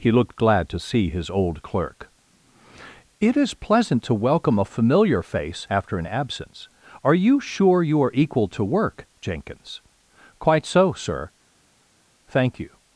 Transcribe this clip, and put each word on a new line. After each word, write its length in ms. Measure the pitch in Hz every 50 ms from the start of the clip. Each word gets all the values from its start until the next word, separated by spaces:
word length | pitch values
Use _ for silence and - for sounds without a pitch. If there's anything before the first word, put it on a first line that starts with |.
He 100 | - 117
looked 240 | 110 123 113 - -
glad 320 | - 113 110 107 95 85 -
to 100 | - 87
see 320 | - - - 120 98 85
his 180 | 82 90 80 78
old 320 | 90 98 95 87 80 -
clerk. 480 | - - - 98 82 64 - _ - _ _ _ _ _ _ _ _ _ _ _ _ - - - - - - - _ _ _ _
It 180 | 208 226 247
is 160 | 285 285 - -
pleasant 480 | _ - - 208 233 226 - 151 117 -
to 100 | - 117
welcome 420 | 104 104 127 151 170 - 151 117
a 80 | 101 98
familiar 560 | - - - 113 117 147 190 220 196 127 90
face 460 | - - - - 73 80 90 - -
after 300 | - 101 98 - - 110
an 80 | 90 82
absence. 640 | 85 101 127 147 120 - - - - _ - - _ _ _ _ - - -
"Are 140 | - 131 160
you 240 | 180 185 233 277 277
sure 420 | - - - - 196 185 180 180
you 180 | 170 147 156 151 135
are 80 | 123 -
equal 320 | 127 160 151 - 131 107 92
to 140 | - -
work, 440 | 104 95 143 208 208 - - - - _ _ _
Jenkins?" 580 | - 101 85 71 - - - _ _ - - - _ _ _ _ _ _ _ _ - - _ _
"Quite 280 | - 160 160 156 -
so, 260 | - - 175 190 180
sir, 400 | - - - - 82 64 76 - _ _ _ _ _ _ _ _ _ _ _ _ _ _ _ _ _ _ _
thank 320 | _ - 139 127 127 -
you. 120 | - - - _ _ _ _ _